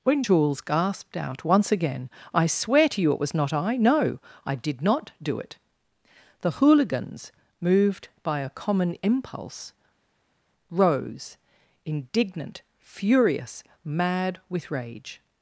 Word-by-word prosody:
When 270 +1 +3
Jules 150 - +3
gasped 175 +7 -2
out 130 0 -7
once 195 +6 +4
again: 135 -9 -2 0.2
"I 165 -1 +4
swear 285 - +4
to 210 -9 -4
you 155 -4 +4
it - - -1
was 145 +2 -3
not 145 -1 0
I! 190 +11 0
No! 250 +4 +3 0.2
I 135 - -2
did 135 +1 -6
not 220 - +1
do - - -4
it!" - - -14 0.8
The - - -2
hooligans, 295 -1 +3 0.3
moved 195 +2 +2 0.2
by 155 -3 -2
a 135 0 -7
common 185 -4 -1
impulse, 240 +6 -3 1.0
rose, 175 -6 0 0.5
indignant, 155 - -4
furious, 220 - +1 0.2
mad 180 +3 -2
with 180 -3 -6
rage. 115 -6 -9
180 Hz, 130 wpm, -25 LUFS, 150-210 Hz, 1.0 s, once